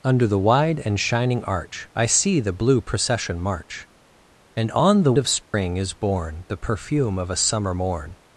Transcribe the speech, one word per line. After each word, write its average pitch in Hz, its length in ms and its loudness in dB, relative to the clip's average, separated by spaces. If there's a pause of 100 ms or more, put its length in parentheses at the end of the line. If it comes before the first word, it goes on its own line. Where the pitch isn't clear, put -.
Under 127 220 4
the 101 140 2
wide 143 400 2
and 101 200 -2
shining 120 440 0
arch - 520 -6
I 113 120 2
see 190 320 2
the 101 140 -2
blue 113 280 2
procession - 580 -4
march, 90 480 -6 (680)
And 113 160 -2
on 196 320 4
the 135 140 6
of 123 100 2
Spring 92 500 -2
is 95 180 -2
borne 87 540 -4
The 101 100 -6
perfume 120 580 -2
of 90 140 -4
a 87 60 -2
Summer 101 360 0
morn. 90 460 -4 (180)